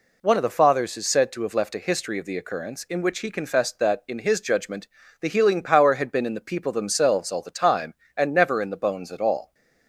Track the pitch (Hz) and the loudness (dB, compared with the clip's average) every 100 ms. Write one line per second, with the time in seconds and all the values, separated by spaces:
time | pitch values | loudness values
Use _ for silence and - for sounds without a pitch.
0 | _ _ 190 220 123 - 151 131 117 - | _ _ 0 2 0 4 4 4 -2 -6
1 | 104 143 127 120 110 113 104 107 - 175 | 0 0 0 -2 -2 -2 -2 -6 -4 -4
2 | - 101 92 92 - 90 85 - - 175 | -4 -6 -4 -8 -6 -8 -8 -12 -8 -4
3 | 180 - 214 196 151 131 120 - 110 104 | -4 -4 -8 -8 -2 0 -2 0 0 0
4 | - 117 123 214 - 107 - 101 - _ | -4 -6 -2 -2 0 -2 -2 -10 -12 _
5 | - _ 165 214 214 185 - 156 143 131 | -20 _ -2 2 2 2 4 6 6 4
6 | 135 127 120 110 - 175 143 113 104 - | -2 -2 -2 -6 -6 -6 -4 -4 -4 2
7 | 143 98 - 90 - - 180 104 80 - | 2 2 -2 -8 -8 0 2 2 -4 -14
8 | _ - 147 156 175 120 101 98 107 95 | _ -4 0 2 2 2 -2 -2 -2 -2
9 | 87 90 110 85 - _ _ _ | -10 -2 0 0 -6 _ _ _